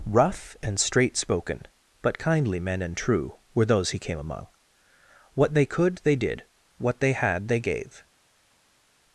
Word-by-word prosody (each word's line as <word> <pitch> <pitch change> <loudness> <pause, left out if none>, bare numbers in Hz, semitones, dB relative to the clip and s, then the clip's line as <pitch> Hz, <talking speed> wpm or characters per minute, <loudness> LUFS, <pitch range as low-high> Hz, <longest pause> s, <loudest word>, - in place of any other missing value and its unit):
Rough - - +2
and 100 -3 -3
straight 125 +2 +4
spoken, - - -2 0.4
but - - 0
kindly 145 - +1
men 95 +1 -3
and 85 -1 -6
true, - - 0 0.2
were 115 -2 +4
those 105 -6 +3
he - - -5
came 80 - -6
among. 80 +3 -10 0.9
What - - +3
they 145 -2 +5
could 180 +6 0
they 150 -1 +5
did: 125 - -3 0.3
what 125 0 -1
they 135 -1 +3
had 120 -5 0
they 120 0 +2
gave. 115 - -5
120 Hz, 155 wpm, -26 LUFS, 95-140 Hz, 0.9 s, they